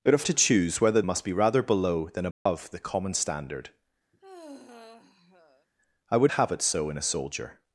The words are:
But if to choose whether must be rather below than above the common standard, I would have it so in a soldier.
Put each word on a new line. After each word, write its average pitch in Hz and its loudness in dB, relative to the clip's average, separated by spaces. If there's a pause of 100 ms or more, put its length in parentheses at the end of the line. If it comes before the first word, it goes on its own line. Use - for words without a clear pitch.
But 131 6
if 143 0
to 180 -2
choose 90 2
whether 110 4
must 90 -4
be 98 -4
rather 110 2
below 90 0
than 92 -6
above - -4
the 85 -14
common 95 -6
standard, 71 -8 (2500)
I 117 2
would 139 6
have 120 2
it 82 -4
so 78 -2
in 76 -8
a 71 -8
soldier. 69 -8 (140)